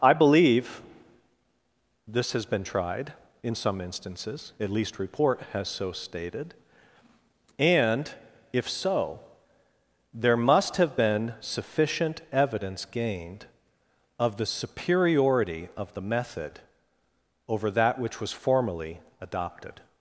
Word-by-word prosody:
I 130 - +10
believe 145 -5 +6 1.3
this 120 +3 -1
has 115 -5 -3
been 95 - -2
tried 95 - -4 0.3
in 115 -1 -3
some 100 -4 -2
instances, 95 - -9
at 105 -2 -2
least 110 -1 -2
report 125 +7 +1
has 100 -1 -4
so 95 -2 -4
stated, 85 0 -8 1.0
and, 145 -4 +4 0.4
if 125 -2 0
so, - - -1 0.9
there 120 +1 +4
must 140 +14 +5
have 175 -7 +3
been 110 0 +2
sufficient 155 +7 -1
evidence 105 -8 0
gained 100 -4 -6 0.7
of 120 -4 +1
the 110 - -2
superiority 135 - +2
of 100 -4 -9
the 100 - -8
method 120 +4 -4 0.9
over 110 -1 -1
that 115 +4 +3
which 115 -2 -5
was 105 - -4
formerly 90 -11 0 0.2
adopted. - - -8
115 Hz, 110 wpm, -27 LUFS, 100-130 Hz, 1.3 s, I